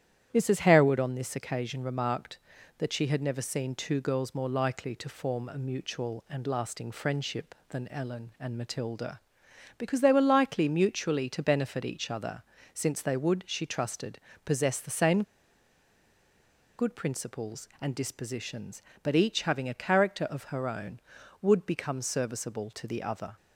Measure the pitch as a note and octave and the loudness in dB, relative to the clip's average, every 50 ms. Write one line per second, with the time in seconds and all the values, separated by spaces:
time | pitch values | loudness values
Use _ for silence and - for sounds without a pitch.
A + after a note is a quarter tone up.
0 | _ _ _ _ _ _ - A3+ F#3+ - G3+ - - F#3+ E3 D#3 C#3+ C#3 C#3 C3 | _ _ _ _ _ _ 0 2 4 4 2 4 8 10 10 12 10 8 6 4
1 | C3 B2+ B2+ B2+ B2+ - - C3+ - - C3+ B2 B2 A#2 C3+ C3 B2+ C3 B2+ B2+ | 2 0 -2 -4 -6 -6 -6 -8 -4 -2 -4 -2 -2 -4 -6 -6 -6 -4 -2 0
2 | B2 A#2+ B2 - - - - - _ _ - - - - _ - D3+ D3 - - | 0 0 0 -2 -4 -12 -18 -18 _ _ -20 -20 -20 -20 _ -6 -4 -4 0 -2
3 | D#3 C3 D3+ C#3+ C#3 C#3+ B2+ C3 A#2+ - - D3 C3 C3 B2+ - - - D3+ C#3 | 0 2 2 0 0 -2 -2 -2 -6 -4 -4 -2 -2 -2 -4 -6 -2 -2 -2 0
4 | C3 D3 C3+ C3 C3 B2+ - C#3+ C3 B2+ B2+ C3 C3 C3 B2 - - C3 A#2+ _ | 0 0 0 0 -2 -2 -4 -4 -4 -2 0 2 0 0 0 -2 -8 -8 -8 _
5 | - C#3 - - - C3+ B2 A#2+ A#2+ - - C#3 B2+ C3 B2+ C3+ - - - - | -10 -12 -10 -6 -4 -4 -4 -4 -6 -8 -8 -6 -4 -4 -4 -6 -6 -8 -6 -6
6 | B2 A#2+ A2+ A#2 _ _ - C3+ A#2+ C#3 C3+ B2 A#2 - - - A#2 A#2 A2+ - | -6 -6 -6 -8 _ _ -10 -6 -4 -2 -2 -2 -2 -4 -6 -10 -10 -10 -10 -4
7 | - D3 C#3 C#3+ C3+ - - A#2+ - _ - _ _ _ - B2+ B2 - - C#3+ | -2 0 0 0 -2 -4 -6 -8 -8 _ -20 _ _ _ -8 -8 -8 -6 -8 -8
8 | C3 B2 A#2+ A#2 A#2 A#2 - _ - B2 A#2+ A#2 A#2+ - - C3+ A#2+ A2+ A#2 G#2+ | -6 -6 -8 -10 -12 -14 -14 _ -8 -6 -6 -6 -6 -6 -4 -4 -4 -4 -4 -6
9 | - - - - _ _ _ _ _ - - - - - - _ A#3+ - - B3 | -8 -8 -8 -12 _ _ _ _ _ -20 -20 -20 -20 -20 -12 _ -6 -4 0 4
10 | B3+ C4+ C4+ C#4 C4+ C4+ C4+ C4+ C4+ - - - D#3+ C#3+ D3+ E3 F#3 G#3+ - - | 6 6 8 8 6 6 6 6 4 2 2 2 2 2 4 4 4 2 2 -2
11 | - E3+ D3+ C#3+ C3 B2+ - - D3 - D3 C#3+ C3+ - - C3 B2 B2 - - | -2 0 0 0 -2 -2 -4 -2 2 2 4 4 2 -2 -4 -4 -4 -4 -6 -6
12 | - - A#2 A2 A2 A#2+ G#2+ - - _ _ - - - _ - - D#3+ C#3 - | -6 -6 -6 -6 -4 -6 -8 -8 -14 _ _ -20 -20 -16 _ -2 -2 -2 -2 0
13 | - C#3+ C3 B2+ C#3+ E3 F#3 F3+ - - - - D#3+ - - - B2 A#2 - - | -2 -2 -2 2 2 2 0 0 -2 -8 -8 -8 -6 -6 -2 -4 -4 -4 -4 -8
14 | - A#2+ G#2+ - _ - - - _ - D3+ B2+ D3 C3+ B2+ - - C#3+ - - | -10 -10 -10 -16 _ -20 -20 -14 _ -2 0 2 2 0 0 -2 -6 -6 0 2
15 | E3+ D#3+ F3 G3+ G#3 _ _ _ _ _ _ _ _ _ _ _ _ _ _ _ | 4 4 4 4 2 _ _ _ _ _ _ _ _ _ _ _ _ _ _ _
16 | _ _ _ _ _ _ _ _ _ _ _ _ _ _ _ - A#3+ A3+ - - | _ _ _ _ _ _ _ _ _ _ _ _ _ _ _ -2 -2 -2 -2 -2
17 | - D3+ B2+ - - A#2 - - A2+ G#2+ A2 - - _ - _ D3 C#3+ B2 C3+ | -4 -2 -2 -2 -8 -8 -8 -8 -8 -8 -8 -12 -16 _ -12 _ -4 -4 -2 -2
18 | C3 - - - B2+ A2+ B2+ A#2 - - - A#2 G2+ G2 F#2+ - _ - - _ | -4 -6 -6 -10 -8 -6 -6 -6 -6 -8 -10 -10 -12 -12 -14 -16 _ -20 -20 _
19 | _ D3 C#3 D#3+ G3+ A3+ - - - E3 D3 C3+ C3 B2+ A#2+ - - - F#3 F#3+ | _ 4 6 6 4 4 2 -2 0 0 0 0 -2 -6 -6 -6 2 4 6 6
20 | G3+ G3 - - E3 - D#3+ C3+ - - D3 C3 B2+ B2+ A2+ G#2 G#2 G2+ B2 B2 | 6 4 2 -4 -4 -4 -4 -8 -8 -6 -6 -4 -4 -4 -4 -6 -8 -10 -12 -14
21 | _ _ - - - - - _ - G3 G#3+ F#3 - - E3 - - D3 C3+ C3 | _ _ -20 -20 -20 -20 -16 _ 4 4 4 4 4 -4 -4 -4 -2 -4 -4 -4
22 | B2 - - C#3 B2 A2+ A#2+ - - A#2+ G2+ A2 G#2 A2 - - - G#2+ A2+ A#2 | -4 -2 -2 -2 -2 -2 -4 -6 -8 -6 -6 -6 -8 -8 -10 -12 -8 -6 -6 -4
23 | G2+ G#2 A2+ - - G2 A2 _ _ _ _ | -4 -4 -6 -6 -8 -12 -12 _ _ _ _